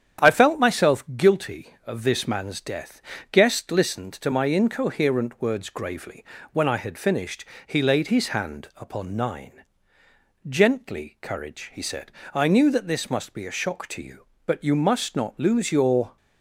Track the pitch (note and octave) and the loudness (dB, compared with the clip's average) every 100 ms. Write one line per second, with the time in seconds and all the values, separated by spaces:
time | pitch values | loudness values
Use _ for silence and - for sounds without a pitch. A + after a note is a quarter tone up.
0 | _ - D3+ D#3 C4+ D#4 A#3+ - D#3+ C3 | _ 6 6 8 4 6 0 4 2 2
1 | - B2 F#3 G3 - D#2 - _ - A2+ | -4 4 4 4 -6 -14 -16 _ -12 -4
2 | A#2+ A#2+ - G#2 G2 F#2+ - F2+ - - | 0 0 -2 -6 -6 -10 -8 -10 -12 -20
3 | - - - F#3+ A3+ - - F3 - - | -18 -18 0 4 4 2 -2 0 0 -4
4 | F#2 - C#3+ C3 C#3 E3 A3+ - A#3+ - | -14 -6 -2 0 0 0 0 -2 -4 0
5 | D3 B2+ A#2+ - A#2 A2 - - F#2 F2 | 0 0 -4 -4 -6 -4 -8 -10 -8 -8
6 | - - - - - D#3 D3 A#2+ G#2+ E2+ | -14 -20 -20 -20 -6 -2 0 0 -6 -4
7 | G3 D3+ F#2 - - - - D3+ C3+ C#3+ | -2 -2 -4 -12 -16 -20 -4 0 2 2
8 | D#3+ B3 - A2 F2 D2 - - - G#2+ | 2 0 0 -4 -4 -10 -16 -20 -10 -8
9 | F#2 G#2 A#2+ D2+ C2 - _ _ _ _ | -6 -4 -4 -4 -16 -20 _ _ _ _
10 | _ _ _ _ D3 C3+ G#3+ C4 - E2 | _ _ _ _ -10 4 4 4 -6 -10
11 | D2+ _ - F#2 D2+ - - - - C#2 | -10 _ -10 -8 -10 -14 -16 -12 -10 -10
12 | - - - C#3 D3+ G#3 D4 B3 F#3+ D#3 | -14 -20 -10 -2 4 4 4 2 -2 -6
13 | - B2 - - F#2 - F#3 F3+ - - | -2 -6 -6 -12 -10 -6 -6 -6 -12 -12
14 | C2 - _ _ - D#3 D3 D3 E3 A#3+ | -14 -18 _ _ -6 -2 0 2 2 0
15 | - C#3+ G#2+ - D#3+ A#3 G3 D3+ C3 B2 | -2 -4 -4 -2 0 0 0 2 4 2
16 | A#2 _ _ _ | 0 _ _ _